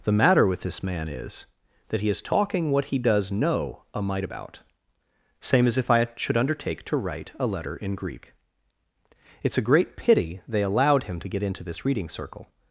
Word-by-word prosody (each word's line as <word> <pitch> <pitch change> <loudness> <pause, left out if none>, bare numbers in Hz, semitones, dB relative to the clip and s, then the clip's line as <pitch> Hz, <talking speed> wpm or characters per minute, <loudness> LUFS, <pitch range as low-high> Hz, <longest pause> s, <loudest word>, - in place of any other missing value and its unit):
The 105 - +1
matter 115 - +6
with 95 -1 -2
this 90 -3 -5
man 90 -4 -4
is, 75 - -8 0.4
that 110 - -2
he 105 - +1
is 100 - 0
talking 185 -7 0
what 140 0 +2
he 135 - -1
does 105 -6 +2
know 100 - -1
a 105 - -3
mite 95 -1 -2
about, 95 - -9 0.8
same 125 -1 +4
as 120 +1 +3
if 125 -1 0
I 115 0 +5
should 115 - -1
undertake 145 +5 -1
to - - -1
write - - -6
a - - +1
letter - - -5
in 100 0 -5
Greek. - - -9 1.1
It's - - 0
a - - +3
great 150 +10 +3
pity 90 - +3
they 105 -3 0
allowed 130 +8 +3
him 90 -2 -6
to 95 - -8
get 100 +2 -3
into 95 -3 -3
this 85 +5 -8
reading 110 - -1
circle. - - -10
105 Hz, 200 wpm, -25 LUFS, 95-135 Hz, 1.1 s, matter